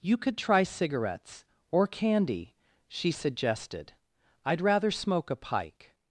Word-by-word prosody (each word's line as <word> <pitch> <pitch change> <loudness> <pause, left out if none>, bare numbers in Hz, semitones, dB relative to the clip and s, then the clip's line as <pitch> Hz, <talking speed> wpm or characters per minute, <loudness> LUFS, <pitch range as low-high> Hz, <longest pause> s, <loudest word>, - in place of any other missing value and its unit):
"You 220 +7 +3
could 245 0 -2
try 195 -4 +5
cigarettes 140 - -4 0.2
or 180 +4 +5
candy," 205 - 0 0.3
she 175 - -1
suggested. 125 -7 -3 0.5
"I'd 165 +1 0
rather 205 +2 +4
smoke 185 -5 -1
a - - -1
pike." - - -6
185 Hz, 130 wpm, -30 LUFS, 150-205 Hz, 0.5 s, try